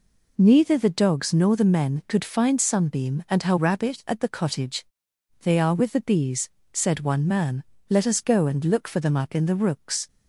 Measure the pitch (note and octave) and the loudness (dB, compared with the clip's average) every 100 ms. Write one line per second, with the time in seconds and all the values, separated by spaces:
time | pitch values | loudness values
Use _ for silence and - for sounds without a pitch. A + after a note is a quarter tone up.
0 | _ _ _ - G3 C#4 D#4+ D4+ G#3+ E3+ | _ _ _ 4 6 6 4 2 0 2
1 | G3+ D3 - D#3+ F#3 A3 G3+ E3+ C#3 C#3+ | 0 0 0 2 2 2 2 2 0 -4
2 | - G#3 - - B3 C4+ - G3+ D#3+ C#3+ | -2 -4 -2 -2 0 0 0 0 -2 -2
3 | C3 C#3+ - F#3+ F3 F3+ E3 G3 A#3+ C4+ | -4 -6 -2 -2 0 0 0 0 -4 -6
4 | - G#3+ A#3 - D3+ - B2+ - - _ | -8 -4 -4 -4 -4 -4 -6 -8 -14 _
5 | _ _ _ _ F3+ E3 D#3+ F3 A#3 C4+ | _ _ _ _ 0 2 2 0 0 -2
6 | - F#3+ C3+ B2+ - _ _ - F#3+ D#3 | 0 0 0 -4 -8 _ _ -4 -2 -2
7 | C#3+ C#3 D#3 G3 D3+ C3 - - _ G3 | -2 -2 0 -2 -2 -6 -10 -20 _ 0
8 | A#3 G#3+ - A3 D3 C#3 D#3 A3+ - F3 | 0 -4 0 0 2 0 0 -2 -2 -4
9 | D3+ C#3+ C3+ D#3+ D#3+ F#3 G#3 C#3+ - - | 0 -2 -2 -4 -2 0 -2 -4 -8 -10
10 | - _ | -10 _